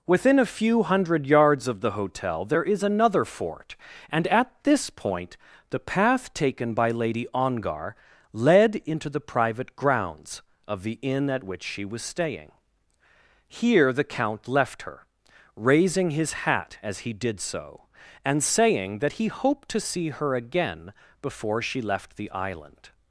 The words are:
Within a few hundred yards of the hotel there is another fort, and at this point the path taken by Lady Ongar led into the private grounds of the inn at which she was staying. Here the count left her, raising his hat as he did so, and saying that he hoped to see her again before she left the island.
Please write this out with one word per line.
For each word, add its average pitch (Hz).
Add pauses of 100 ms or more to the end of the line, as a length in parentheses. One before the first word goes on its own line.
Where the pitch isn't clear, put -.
Within 254
a 247
few 226
hundred 165
yards 147
of 107
the 113
hotel 92
there 151
is 196
another 208
fort, - (340)
and 160
at 240 (120)
this 277
point 90 (320)
the 131
path 240
taken 127
by 117
Lady 117
Ongar 104 (380)
led 180
into 156
the 139
private 113
grounds 104 (260)
of 104
the 113
inn 135
at 131
which 95
she -
was 113
staying. 113 (960)
Here 175
the 139
count 110
left 127
her, - (500)
raising 165
his 147
hat -
as 101
he 117
did 107
so, 76 (440)
and 143
saying 107
that 143
he 220
hoped -
to 220
see 170
her 139
again 117 (280)
before 113
she 131
left 101
the 104
island. 92 (200)